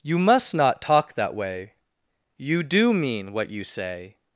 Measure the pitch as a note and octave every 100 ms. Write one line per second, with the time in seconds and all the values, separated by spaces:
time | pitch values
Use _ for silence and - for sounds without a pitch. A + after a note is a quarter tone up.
0 | D3 E3+ F#3 B3+ - D#3+ C3+ - - D3+
1 | - - G#2 G#2+ G2 F#2 G2 _ _ _
2 | _ _ _ _ C3+ E3+ D3 F#3 A#3+ G3+
3 | C#3 A2 G2 G#2 G#2+ G#2 F#2+ - F#2 F2+
4 | F#2 _ _